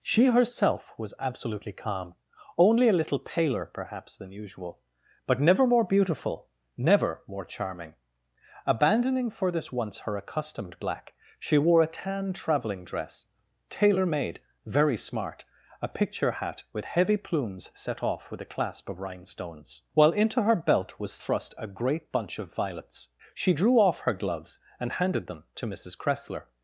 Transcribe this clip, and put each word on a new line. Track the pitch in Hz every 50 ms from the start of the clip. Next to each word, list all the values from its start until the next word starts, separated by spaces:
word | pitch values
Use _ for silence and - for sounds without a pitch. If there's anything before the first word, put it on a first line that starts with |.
She | _ - - 214 254
herself | 262 226 247 240 233 - - 208 151 95 - - - -
was | - 110 104 - -
absolutely | 135 131 120 - - 120 107 101 - 110
calm, | 95 - - 110 101 95 92 87 - _ _ _ _ - - - -
only | - 175 208 226 226 247 233
a | 196
little | 170 151 - 143 135
paler | - - - 165 165 151 117 98 85
perhaps | - - - 95 - 107 98 - - -
than | - 101 95
usual; | 98 101 107 98 - - 92 87 - _ _ _ _ _ _ _ _ _ _
but | - - 110
never | 147 160 190 233 262
more | 247 240 240 220
beautiful, | - 196 196 196 185 160 - - 107 85 - - _ _ _ _ _ _
never | - 123 156 202 170 120 87 80 - _
more | - 98 98 92
charming. | - - - 101 95 92 87 85 80 - _ _ _ _ _ _ _ _ _ _ _ - - _
Abandoning | - 131 110 147 156 202 240 240 262 262 262 247 233
for | - - 190 185
this | 165 165 - -
once | 127 123 113 104 - -
her | - - 104
accustomed | 101 - - - - - - - - 101 90 85 _
black, | - 92 85 - _ - _ _ _ - -
she | _ - - 156 147
wore | 147 170 170 165 160
a |
tan | 156 - - - 190 196 196 196 196 180
travelling | - - - 156 135 117 110 98 92 90
dress, | - - 87 78 - - - - _ _ _ _ _ _ _ _ _
tailor | - - 208 208 196 196 190
made, | 175 151 147 120 87 - - _ _ _ _ _
very | 117 101 143 151 151 123
smart, | - - - - 117 98 82 - - - _ _ _ _ _ - _ -
a |
picture | 120 - - 208 190 - - 151 127
hat | - - 101 87 90 - - _ _
with | 107 -
heavy | - - 165 185 180 208
plumes | 202 - - - 151 127 104 95 92 - - _
set | - - 123 117 -
off | 120 110 90 - - -
with | 110 92
a | - _
clasp | - - 123 101 87 - _ -
of | 95
rhinestones, | 90 95 95 92 90 90 - - - 95 85 82 76 73 - - - _ _ _
while | 151 151 156
into | 151 208 214 214 - 233
her | 202 214 226
belt | 175 - - 135 98 95 - - -
was | 104 101 -
thrust | - - - 123 101 - - - -
a | 117
great | 104 95 98 117 127 147 165 _ _
bunch | - 120 107 - - -
of | 101 87 -
violets. | - 104 98 90 85 - _ - - - - _ _ - - _
She | - - 190 170
drew | 139 180 240 254 233
off | 208 185 - -
her | - - 104
gloves | 90 104 92 85 80 78 - - - _ _ _ _
and | 123 123 -
handed | - 180 190 - 117 90
them | - 87 76 - _ _
to | - -
Missus | 110 98 - - 90 -
Cressler. | _ - 143 139 - - - 95 78 - _ _ _